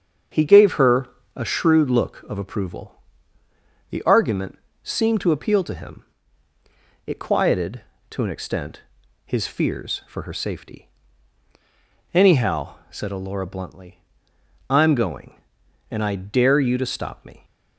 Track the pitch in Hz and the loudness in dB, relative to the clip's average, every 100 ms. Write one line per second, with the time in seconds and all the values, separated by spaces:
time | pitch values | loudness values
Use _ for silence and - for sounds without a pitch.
0 | _ _ _ - 151 202 202 - 131 123 | _ _ _ -2 8 8 8 4 4 4
1 | 131 _ _ - 117 - 165 160 139 123 | -2 _ _ -10 -6 -2 2 2 4 2
2 | 87 - - 101 95 107 92 71 - _ | 0 -8 -10 -8 -6 -4 -6 -8 -14 _
3 | _ _ _ _ _ _ _ _ _ - | _ _ _ _ _ _ _ _ _ -4
4 | - 214 156 98 98 - _ _ - - | 2 2 2 -4 -6 -12 _ _ -12 -2
5 | 226 220 180 151 - 208 175 85 - - | 0 2 0 -2 0 -2 -2 -8 -10 -16
6 | _ _ _ _ _ _ _ _ _ _ | _ _ _ _ _ _ _ _ _ _
7 | - - - 185 190 95 87 117 _ _ | -10 -10 -2 0 2 2 -2 -8 _ _
8 | _ - 107 80 - 92 73 - _ _ | _ -4 -4 -4 -6 -6 -6 -12 _ _
9 | _ _ _ 117 - - 143 73 - - | _ _ _ -4 -4 -2 -2 -2 -8 -12
10 | _ - 85 - 107 90 - - - _ | _ -10 -10 -8 -6 -8 -12 -20 -20 _
11 | _ _ _ _ _ _ _ _ _ _ | _ _ _ _ _ _ _ _ _ _
12 | _ 175 196 143 110 78 71 - _ - | _ 4 6 6 2 -2 -6 -16 _ -10
13 | 101 95 95 98 92 92 92 90 92 _ | -6 -6 -6 -6 -6 -6 -10 -12 -20 _
14 | _ _ _ _ _ _ _ 139 160 127 | _ _ _ _ _ _ _ 2 4 2
15 | 98 65 - - _ _ _ _ _ 107 | 0 -4 -14 -20 _ _ _ _ _ -4
16 | 107 98 98 123 123 147 127 123 98 - | -4 -4 -2 2 4 2 2 -2 -4 -6
17 | - - - - _ _ _ | -10 -10 -20 -20 _ _ _